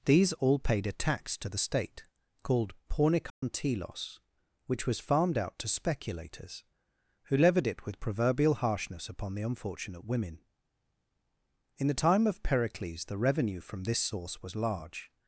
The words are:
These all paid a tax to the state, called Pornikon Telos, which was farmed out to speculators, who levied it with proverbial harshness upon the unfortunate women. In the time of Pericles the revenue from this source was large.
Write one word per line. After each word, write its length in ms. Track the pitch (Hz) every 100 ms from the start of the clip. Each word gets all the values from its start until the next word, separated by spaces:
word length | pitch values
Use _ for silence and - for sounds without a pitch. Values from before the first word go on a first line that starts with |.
These 280 | - 156 190
all 240 | 165 131 139
paid 300 | - 107 104
a 40 |
tax 460 | - - 143 - -
to 120 | 101
the 80 | 98
state, 500 | - 123 92 - - _ _ _
called 320 | - 123 107 - _
Pornikon 640 | - 151 165 - _ 127
Telos, 680 | - 143 110 82 - - - _ _ _ _ -
which 200 | 127 -
was 140 | 117
farmed 380 | - 143 180 131
out 200 | 92 -
to 100 | 113
speculators, 960 | - 170 147 - 85 80 - - - _ _ _ _ _ _
who 120 | _ 139
levied 300 | 170 180 123
it 180 | 87 -
with 140 | 101
proverbial 560 | 117 101 120 127 151 143
harshness 540 | 117 104 - 90 -
upon 240 | - 101
the 80 | 101
unfortunate 640 | 113 120 104 85 - 87
women. 360 | 101 123 92 80 _ _ _ _ _ _ _ _ _ _ _ _ _ _
In 100 | 139
the 80 |
time 320 | 139 160 196 220
of 160 | 196
Pericles 640 | - 131 117 - 90 82 -
the 120 | 101
revenue 420 | 123 143 113 92
from 240 | - 98
this 140 | 95 117
source 440 | - 98 87 -
was 140 | 92 107
large. 560 | 113 95 78 - - _